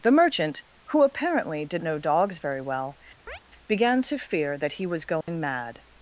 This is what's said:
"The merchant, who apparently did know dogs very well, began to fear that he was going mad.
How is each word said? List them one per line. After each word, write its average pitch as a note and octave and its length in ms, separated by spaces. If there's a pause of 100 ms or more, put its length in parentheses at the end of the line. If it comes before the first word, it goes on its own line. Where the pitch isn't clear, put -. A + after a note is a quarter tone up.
"The A#3 80
merchant, C4+ 520 (220)
who D4 180
apparently C#4 600
did E3+ 200
know D#3 160
dogs E3 420
very C#3 200
well, C3 380 (720)
began A#3+ 340
to C#4+ 160
fear D3 400
that D3 140
he F#3+ 140
was E3+ 180
going E3+ 360
mad. B2 420 (200)